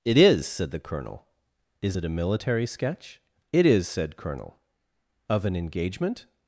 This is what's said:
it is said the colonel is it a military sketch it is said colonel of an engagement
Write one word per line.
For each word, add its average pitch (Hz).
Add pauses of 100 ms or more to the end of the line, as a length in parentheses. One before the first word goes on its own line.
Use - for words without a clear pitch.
it 117
is 143
said 80
the 80
colonel 62 (540)
is 95
it 85
a 82
military 104
sketch - (300)
it 175
is 101
said 78
colonel 60 (720)
of 107
an 92
engagement 87 (220)